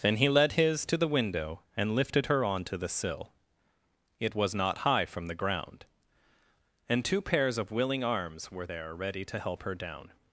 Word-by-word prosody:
Then 105 +2 +4
he 140 +4 +6
led 145 +1 +6
his 160 -2 +4
to 165 - +2
the 165 0 +3
window, 95 - -1 0.2
and 110 0 +1
lifted 140 +2 +2
her 140 -3 +3
onto 95 -3 -2
the 90 -1 -5
sill. - - -3 0.9
It 110 -1 -2
was 105 -1 +1
not 95 -1 0
high - - +4
from 85 -1 -9
the 85 - -6
ground 95 -2 -3 1.1
and 120 0 +2
two 195 +1 +2
pairs 135 -9 +2
of 110 -2 -3
willing 130 +3 0
arms 90 -9 -3
were 90 -1 -8
there 80 -2 -8
ready 95 +2 -5
to 95 - -7
help - - -5
her - - -5
down. - - -10
105 Hz, 190 wpm, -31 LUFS, 90-135 Hz, 1.1 s, he